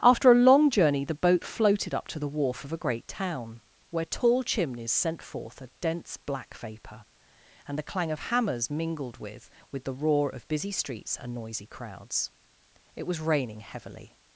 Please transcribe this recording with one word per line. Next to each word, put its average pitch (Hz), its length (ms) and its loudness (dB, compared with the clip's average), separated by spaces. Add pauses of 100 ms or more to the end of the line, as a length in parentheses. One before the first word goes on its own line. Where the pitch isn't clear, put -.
After 247 280 8
a 240 80 10
long 269 320 8
journey 143 340 4
the 151 160 -4
boat 175 220 4
floated - 500 2
up - 140 -4
to - 120 -8
the 143 80 -2
wharf 139 380 -2
of 143 80 -6
a 165 100 -8
great 117 240 -2
town, 123 540 -6 (300)
where 165 140 -2
tall 247 360 2
chimneys 123 500 -2
sent 165 300 -2
forth 117 400 -10
a 131 80 -14 (100)
dense, 165 380 -4
black 135 380 -8
vapour, 110 500 -12 (640)
and 143 100 -4
the 147 60 -4
clang 170 280 -4
of - 200 -6
hammers 180 400 -2
mingled 151 460 -4
with 113 300 -10 (240)
with 139 120 -6
the 135 100 -4
roar 147 380 2
of - 160 -12
busy 156 240 -4
streets - 500 -6
and 123 140 -8
noisy 113 320 -8
crowds. 104 640 -8 (640)
It 156 100 -8
was 165 140 -4
raining 143 400 0
heavily. 104 580 -14 (180)